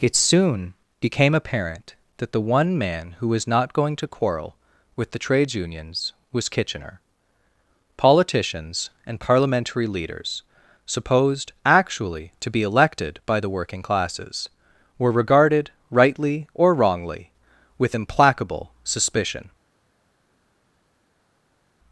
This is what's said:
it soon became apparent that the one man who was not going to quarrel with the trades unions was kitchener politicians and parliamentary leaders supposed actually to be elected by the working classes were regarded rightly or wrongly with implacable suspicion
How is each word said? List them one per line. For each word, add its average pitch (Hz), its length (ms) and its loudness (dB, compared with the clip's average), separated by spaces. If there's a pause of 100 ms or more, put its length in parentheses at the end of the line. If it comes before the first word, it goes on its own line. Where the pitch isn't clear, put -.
it 123 140 0
soon 127 580 2 (260)
became 143 360 2
apparent 92 580 -6 (240)
that - 140 -8
the 110 100 0
one 139 340 2
man 87 440 -4
who 117 80 -4
was 113 200 0
not 120 240 0
going 147 260 -2
to 156 100 -8
quarrel 85 480 -4 (400)
with 120 160 -4
the - 80 -8
trades 135 340 0
unions 82 600 -8 (200)
was 120 160 -4
kitchener - 520 -8 (960)
politicians 120 920 2 (160)
and 117 140 -8
parliamentary 123 680 0
leaders - 560 -8 (460)
supposed 135 640 0 (120)
actually 104 760 0
to - 100 -8
be 110 140 0
elected 104 640 2
by 107 120 0
the 101 100 -4
working 92 340 -8
classes - 680 -4 (480)
were 123 140 0
regarded 143 580 4 (220)
rightly 143 640 2
or 175 180 6
wrongly 87 560 0 (480)
with 123 180 0
implacable 113 800 0 (140)
suspicion - 640 -4 (2500)